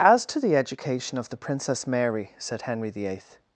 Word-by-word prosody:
''As 240 +1 +10
to 310 - +1
the 225 - +4
education 130 -1 0
of 120 - -7
the 130 - -9
princess 135 -2 -2
Mary," 120 -6 0
said 115 -2 -5
Henry 115 -3 -3
the 105 -1 -6
Eighth. 95 0 -7
125 Hz, 205 wpm, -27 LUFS, 115-135 Hz, -, As